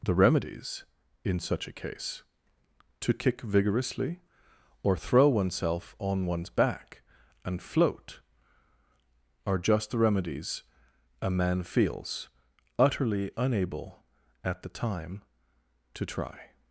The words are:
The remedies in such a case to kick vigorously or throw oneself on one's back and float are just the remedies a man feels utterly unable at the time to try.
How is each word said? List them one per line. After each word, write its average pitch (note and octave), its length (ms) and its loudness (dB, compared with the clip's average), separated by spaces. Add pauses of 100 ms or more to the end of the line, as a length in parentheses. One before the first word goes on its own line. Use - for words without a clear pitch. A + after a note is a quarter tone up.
The F2+ 120 2
remedies G2 680 2 (400)
in F2+ 140 0
such - 280 -2
a - 60 -16
case - 500 -10 (800)
to B2 100 0
kick - 300 0
vigorously A2+ 800 0 (600)
or G2 140 2
throw B2+ 340 4
oneself F#2 720 -2
on G2 260 -2
one's E2+ 260 -2
back - 520 -2 (420)
and F#2 160 -4
float - 600 0 (1200)
are G2 140 0
just G#2+ 320 2
the A#2+ 80 -2
remedies F2+ 640 0 (580)
a G2 120 -2
man F2+ 320 0
feels - 680 -2 (500)
utterly A2+ 600 2
unable F#2+ 640 -2 (420)
at F2+ 160 -2
the - 80 -10
time F#2 540 -6 (720)
to G2+ 100 -4
try. - 520 -8 (140)